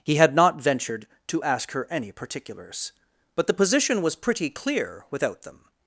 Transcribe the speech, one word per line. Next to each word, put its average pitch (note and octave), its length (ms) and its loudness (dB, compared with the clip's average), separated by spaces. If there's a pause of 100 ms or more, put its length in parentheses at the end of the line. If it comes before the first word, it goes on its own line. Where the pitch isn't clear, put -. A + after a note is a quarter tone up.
He D3+ 120 2
had D3+ 180 8
not E3 280 4
ventured A#2+ 460 -2 (200)
to D#3+ 160 -4
ask C3 300 -2
her C3 180 -4
any A#2+ 220 -6
particulars; - 800 -12 (440)
but E3 120 0
the - 120 0
position G#3+ 420 2
was E3 140 0
pretty F#3 340 -2
clear A2+ 600 -6
without C3 320 -4
them. C2+ 220 -20 (220)